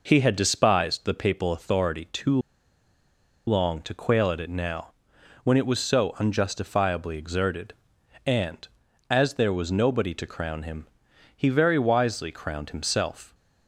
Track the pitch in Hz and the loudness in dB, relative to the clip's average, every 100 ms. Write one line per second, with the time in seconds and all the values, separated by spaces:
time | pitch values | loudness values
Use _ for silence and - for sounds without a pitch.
0 | - 151 127 98 95 - 113 92 85 - | 4 4 4 2 0 4 4 4 0 -2
1 | - 95 101 92 90 82 - 95 90 80 | -4 0 -2 0 -2 -4 0 0 2 -2
2 | 82 - - 135 - _ _ _ _ _ | -10 -4 0 0 -2 _ _ _ _ _
3 | _ _ _ _ - 101 90 80 - - | _ _ _ _ 0 2 2 -2 -10 -8
4 | - 113 98 80 82 90 87 82 - _ | 0 2 2 -2 -6 -6 -4 -6 -12 _
5 | _ _ - - - 131 120 123 - 131 | _ _ -20 -6 2 2 2 -2 0 0
6 | 95 - 110 98 98 - 95 101 95 87 | 0 0 -2 0 -2 -4 -2 0 0 -2
7 | 82 80 80 90 95 85 - - _ _ | -6 -10 -4 -2 -2 -2 -12 -20 _ _
8 | _ - - 123 87 82 - _ _ _ | _ -8 -2 -2 -2 -8 -20 _ _ _
9 | _ 123 139 - 110 90 85 95 123 123 | _ 2 2 2 0 2 0 2 2 2
10 | 90 82 80 - 82 78 80 78 76 _ | -2 -4 -10 -6 -6 -4 -8 -10 -12 _
11 | _ _ - _ 139 131 165 160 117 120 | _ _ -20 _ 0 2 2 2 2 2
12 | 123 107 82 - - 76 76 78 - 113 | 2 -2 -10 -8 -8 -8 -8 -6 -2 -2
13 | 85 - - _ _ _ | -2 -6 -20 _ _ _